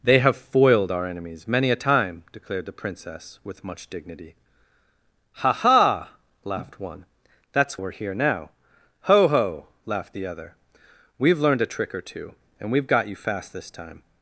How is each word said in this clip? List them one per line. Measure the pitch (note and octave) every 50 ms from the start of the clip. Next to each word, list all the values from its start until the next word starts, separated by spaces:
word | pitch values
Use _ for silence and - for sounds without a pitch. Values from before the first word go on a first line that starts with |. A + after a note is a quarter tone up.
| -
"They | B2 C3 C3
have | B2 C#3 C3
foiled | - - _ - C3 C3+ C3+ A#2+ G#2+ G2 F2+
our | F#2 F2+ F2+
enemies | F2+ F2 F2 E2+ E2+ E2 E2 -
many | A2 A#2 B2+ C3 B2+
a | A#2+
time," | B2 - C#3 C#3+ C3 G#2+ F#2 E2+ E2+ E2 _
declared | - A2 _ - G2 F#2 E2+
the | G2+
Princess | - - - G#2 F2+ - - - D#2+ D#2+ - - - _ _
with | G2+ F#2 - -
much | F#2+ E2+ - - _
dignity. | - F2 D2+ E2+ E2 D#2 E2 D#2+ _ _ _ _ _ _ _ _ _ _ _ _ _ _ _ _ _ _ _ _ _
"Ha | - - C3 A#2+
ha!" | - - A#3+ C4 B3 G3 C#3 A2 E2+ D2+ - _ _ _ _ _ _ _
laughed | G2 G2 F#2 - - - -
one. | G2+ F2+ D#2+ D#2+ F2 _ _ _ _ _ _ _ _ _ _
"That's | C#3 C#3 - -
we're | - F#2+ F#2
here | E2+ - G#2+ G2 F#2+
now." | G#2 C#3 D3+ A#2+ E2+ D2+ - _ _ _ _ _ _ _ _ _ _
"Ho | - - G3+ G#3 G3
ho!" | D3+ D3 C3 A2 F#2+ D#2+ D2 - _ _ _ _
laughed | A2+ G#2+ G2 F2 - _
the | G2 F#2+
other. | F#2 E2+ E2 D#2+ E2+ _ _ _ _ _ _ _ _ _ _ _ _ _ _
"We've | B2+ D#3+ F3+ D3+
learned | D3 D3 C#3 A#2
a | A2+
trick | - - - G#2+ - -
or | F2+
two, | - - - E2 E2 - - _ _ _ _ _
and | G#2 G#2+
we've | A#2+ C#3+ C#3
got | - C3+ A#2+ G2+ G#2
you | G2
fast | - - A2 G#2 F#2 - - -
this | F#2 - -
time." | - - E2+ E2 D#2+ E2 _ _ _ _